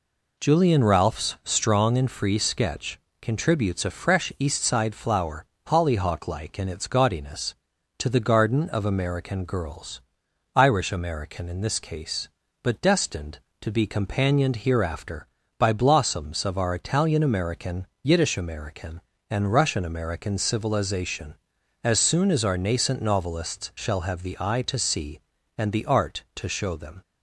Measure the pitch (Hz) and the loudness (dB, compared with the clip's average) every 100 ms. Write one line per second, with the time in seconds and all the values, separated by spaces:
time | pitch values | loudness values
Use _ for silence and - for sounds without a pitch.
0 | _ _ _ _ - 156 185 156 110 95 | _ _ _ _ 2 4 6 6 6 6
1 | 101 - - - - - 113 104 110 123 | 6 2 -6 -6 -4 0 2 4 4 2
2 | 131 - 101 104 - - 104 69 - - | 0 -2 0 0 -2 0 -2 -2 -12 -14
3 | _ _ - 110 - 165 101 - 95 - | _ _ -6 -2 0 2 2 0 -6 -4
4 | - 185 - - 139 - - 120 110 107 | 0 0 0 -4 -2 0 0 0 0 -2
5 | 120 101 82 76 - _ - 160 160 110 | 0 0 0 -6 -16 _ 0 2 4 2
6 | 87 82 - 76 78 - 95 90 - 127 | 0 -2 -6 -6 -8 -6 -6 -6 -2 2
7 | 131 85 71 73 - - _ _ _ _ | 2 0 -8 -10 -10 -10 _ _ _ _
8 | 120 120 110 110 110 135 170 113 101 98 | 0 0 4 4 4 2 0 -2 0 0
9 | 90 87 - 95 90 92 78 76 - - | -2 -4 -4 -6 -4 -4 -6 -10 -14 -16
10 | _ _ _ _ _ - 139 101 - 92 | _ _ _ _ _ 4 4 4 0 -4
11 | 85 78 76 - 87 90 107 - - 80 | -4 -6 -10 -10 -8 -4 -4 -4 -8 -12
12 | 80 - - _ _ _ 127 110 180 196 | -8 -10 -10 _ _ _ -4 2 2 2
13 | - 87 73 - _ _ 113 107 107 107 | 0 -6 -10 -14 _ _ -2 0 0 0
14 | 98 - 135 143 135 113 127 123 87 80 | -2 0 2 2 2 0 0 2 0 -4
15 | - 80 - _ _ _ 113 107 127 156 | -10 -12 -14 _ _ _ 2 4 4 4
16 | - - 76 78 101 92 90 90 - 135 | 2 -4 -6 -4 -4 -2 -2 -2 -2 0
17 | 160 151 151 98 85 85 92 90 95 _ | 2 2 2 2 -2 -4 -6 -6 -8 _
18 | 127 170 151 - 85 78 76 - 82 82 | 0 2 2 -2 -6 -8 -12 -12 -12 -14
19 | _ _ _ 104 101 120 156 104 85 82 | _ _ _ 0 4 4 2 0 -4 -4
20 | 82 85 104 98 - 117 110 107 98 95 | -6 -6 -4 -2 -2 -2 -2 -2 -2 -4
21 | 90 - 76 - _ _ _ _ 120 113 | -4 -8 -10 -16 _ _ _ _ 0 2
22 | - 165 196 147 101 90 95 123 - 131 | 2 2 2 2 2 0 0 0 0 0
23 | 110 101 87 82 82 - - - - 98 | 0 0 0 -6 -8 -10 -12 -8 -4 -2
24 | 90 87 92 85 92 120 120 117 - - | -2 -4 -6 -4 -2 -2 -2 -2 -2 -2
25 | 73 - _ _ _ - 107 107 131 127 | -6 -12 _ _ _ -4 -2 -2 2 2
26 | 78 - _ - 117 - 101 80 85 87 | 2 -8 _ -10 -8 -4 -4 -6 -10 -18
27 | _ _ | _ _